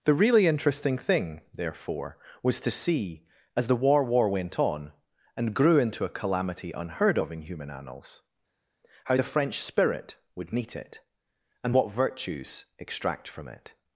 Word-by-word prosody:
The 150 - +5
really 215 +2 +6
interesting 145 -3 +2
thing, 80 -10 -1
therefore, - - -7 0.2
was 125 0 +2
to 120 - 0
see, 100 - +2 0.3
as 120 -1 +1
the 130 - +4
war 140 +4 +4
war 120 -3 +3
went 95 -2 -4
on, 75 0 -1 0.4
and 115 -2 -2
grew 155 +7 +6
into 115 -6 +1
a - - -9
calamity 90 -2 -3
unheard 85 -1 0
of - - 0
in 80 -1 -9
human 75 -3 -10
annals, 65 -2 -11 0.8
how 130 - +3
the 130 0 +2
French 145 -2 +1
spirit - - +1 0.2
would 90 -1 -10
meet 120 0 -3
it, - - -12 0.6
and 125 0 -1
what 130 -5 +3
virtues 125 - -2
extract - - -3
from - - -13
it. - - -17
120 Hz, 160 wpm, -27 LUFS, 85-135 Hz, 0.8 s, really